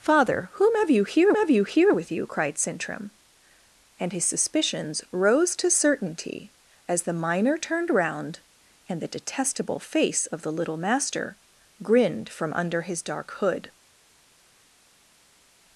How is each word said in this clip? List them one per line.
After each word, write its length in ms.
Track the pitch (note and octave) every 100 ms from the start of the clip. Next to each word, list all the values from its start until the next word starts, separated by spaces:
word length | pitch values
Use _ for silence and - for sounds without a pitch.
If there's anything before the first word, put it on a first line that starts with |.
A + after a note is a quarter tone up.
"Father, 480 | - D#4 A3 - F3+
whom 200 | - G#4
have 160 | A4+ F#4+
you 140 | A3+
here 280 | G3+ D#4 F#4+
have 160 | G#4 F4
you 140 | A3+
here 280 | G3 D#4 F#4+
with 200 | B3 -
you?" 160 | F3 G3+
cried 320 | - D3+ D#3
Sintram; 540 | - D#3+ - - G3+ _ _ _ _ _ _ _ _ _
and 140 | F3+
his 140 | F3+ -
suspicions 760 | - - D#4 D4+ F#3+ D3+ D#3 -
rose 460 | F#3 G3 C4 F4 -
to 140 | F4+
certainty 800 | - D4 C#4+ F3+ E3 - - G3+ _ _ _ -
as 180 | F3
the 100 | -
miner 420 | E3+ E3 F3 A#3+ D#4
turned 320 | - E4 E4+
round, 520 | A#3 E3 D3+ D3 E3+ _ _ _ _ -
and 140 | E3+
the 80 | D3
detestable 680 | - - - C4 - F3 -
face 480 | - G#3+ G3+ - -
of 160 | E3
the 100 | D#3
little 240 | D#3+ E3 D#3+
Master 600 | F#3 C4 - - - - _ _ _ _
grinned 480 | G3+ A#3+ G3+ - -
from 240 | - D#3+
under 300 | - F3 E3+
his 180 | E3 E3+
dark 300 | - D3+ -
hood. 400 | - G3 - - _ _ _ _ _ _ _ _ _ _ _ _ _ _ _ _ _ _ _ _